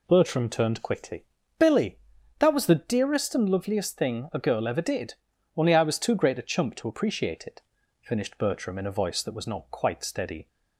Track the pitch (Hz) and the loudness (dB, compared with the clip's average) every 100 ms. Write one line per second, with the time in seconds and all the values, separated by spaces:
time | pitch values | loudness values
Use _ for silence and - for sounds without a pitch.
0 | - 180 170 131 117 - 113 117 - 104 | 4 4 4 0 -2 0 0 0 -4 -6
1 | - 85 _ _ _ _ 320 269 104 - | -6 -14 _ _ _ _ 4 4 0 -8
2 | - - _ _ 320 285 - 165 - 247 | -20 -20 _ _ 2 2 2 2 4 0
3 | 269 294 - 277 202 185 196 208 185 - | 2 0 0 0 2 0 0 -4 -4 -2
4 | 139 117 139 143 151 110 113 135 170 285 | -2 -2 -6 -2 0 0 0 -2 -2 -4
5 | 117 - _ _ _ - 165 165 156 - | -6 -14 _ _ _ 0 4 6 4 0
6 | - 220 143 131 - - 131 - 117 - | 0 2 2 0 -4 -2 -2 -4 -8 -2
7 | 214 - 98 80 - - _ _ _ _ | -4 -2 -4 -4 -12 -18 _ _ _ _
8 | - 113 98 - 104 92 - 95 98 98 | -4 -4 -4 -2 -2 -2 -6 -6 -6 -2
9 | 90 - - 107 113 95 - - 131 87 | -2 -4 -6 -8 -8 -8 -10 -4 -4 -4
10 | - - 90 80 - _ _ | -8 -6 -6 -8 -14 _ _